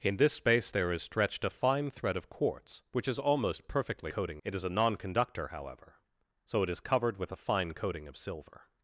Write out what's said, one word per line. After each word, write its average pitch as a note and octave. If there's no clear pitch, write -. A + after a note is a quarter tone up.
In G2
this C#3+
space A#2
there F2
is E2+
stretched -
a G2
fine C#3
thread G2
of F2+
quartz -
which B2
is C3
almost C#3
perfectly A2+
coating. D#2
It G2
is F2+
a F#2
non G#2+
conductor, F#2
however, C#2
so G#2
it F2+
is F2
covered A#2
with F#2
a -
fine F#2
coating E2
of C#2+
silver. -